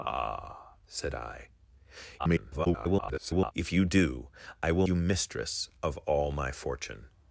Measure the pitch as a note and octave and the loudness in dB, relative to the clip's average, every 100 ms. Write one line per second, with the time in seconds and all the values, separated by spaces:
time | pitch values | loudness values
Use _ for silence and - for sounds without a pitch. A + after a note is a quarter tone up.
0 | A#1+ B1 G#1+ - - - - - - - | -2 -2 -2 -4 -10 -14 -18 -20 -12 -6
1 | - - A1+ - - _ _ - - - | -6 -6 -8 -12 -16 _ _ -20 -20 -18
2 | - - E2 E2+ - D2+ - E2 - G2 | -18 -2 4 4 2 0 2 2 2 2
3 | - - - B2+ - - F2 F2 F#2 F#2+ | 0 -6 0 2 2 -2 2 4 6 6
4 | D#2+ B1 B1 - - - E2 E2+ F#2 F2 | 4 0 -12 -18 -20 -4 2 4 4 4
5 | E2+ F#2 - - A1 - - - E2 D2+ | 2 0 -2 -6 -6 -6 -8 -4 -4 -4
6 | - D2 D2 D2 C2 C2 - B1 - G1+ | 0 2 2 -2 -4 -4 -6 -6 -8 -12
7 | - _ _ | -16 _ _